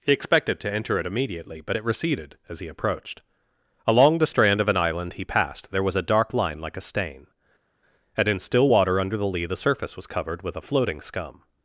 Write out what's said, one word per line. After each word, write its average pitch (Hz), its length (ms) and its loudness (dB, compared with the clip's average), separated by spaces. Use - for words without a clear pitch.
He - 80 0
expected - 480 0
to 104 140 -4
enter 104 240 -2
it 85 80 -2
immediately, 90 560 -6
but - 160 -4
it 110 80 -6
receded 113 540 -4
as 87 120 -10
he 87 80 -8
approached. - 540 -6
Along 135 320 6
the 160 100 2
strand 104 340 4
of 104 100 2
an 92 80 2
island 87 360 0
he 92 100 -8
passed 80 480 -2
there 95 120 0
was 92 120 0
a 95 80 2
dark 110 300 2
line 82 280 -2
like 80 160 -10
a - 40 -8
stain, 76 440 -6
and 104 120 2
in 101 120 0
still 127 300 2
water 95 340 4
under 95 160 -2
the 101 100 0
lee 87 200 -2
the 87 100 -4
surface - 400 -2
was 92 100 -12
covered 87 360 -6
with 87 140 -6
a 90 40 -6
floating 113 400 -2
scum. - 420 -10